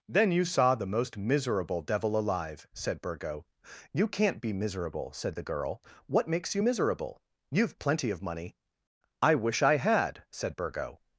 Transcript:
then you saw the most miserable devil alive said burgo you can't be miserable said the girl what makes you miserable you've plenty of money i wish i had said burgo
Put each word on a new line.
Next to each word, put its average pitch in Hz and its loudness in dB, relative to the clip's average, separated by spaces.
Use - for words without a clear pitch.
then 196 4
you 175 4
saw 131 4
the 107 0
most 113 -2
miserable 101 0
devil 107 0
alive 90 -2
said - -4
burgo 78 -6
you 196 2
can't 202 0
be 110 -2
miserable 87 -4
said 92 -4
the 87 -6
girl 76 -4
what 156 0
makes 170 -4
you 202 0
miserable 117 -2
you've 185 0
plenty 139 0
of 87 -4
money 85 -6
i 151 6
wish 117 0
i 147 6
had 143 0
said - -6
burgo 76 -6